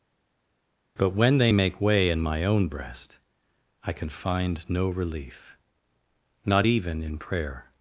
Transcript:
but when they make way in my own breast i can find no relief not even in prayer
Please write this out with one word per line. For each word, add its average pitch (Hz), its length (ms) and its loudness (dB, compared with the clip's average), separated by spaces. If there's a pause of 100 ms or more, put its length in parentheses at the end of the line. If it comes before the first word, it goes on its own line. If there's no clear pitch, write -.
(960)
but 95 140 2
when 117 260 4
they 117 160 4
make 98 300 2
way 101 280 4
in 82 120 0
my 78 220 -2
own 101 240 2
breast - 500 -12 (640)
i 85 100 -4
can 82 160 -6
find 90 600 -2
no 92 200 0
relief 80 680 -8 (880)
not 101 220 2
even 87 360 0
in 76 160 -6
prayer 73 500 -6 (120)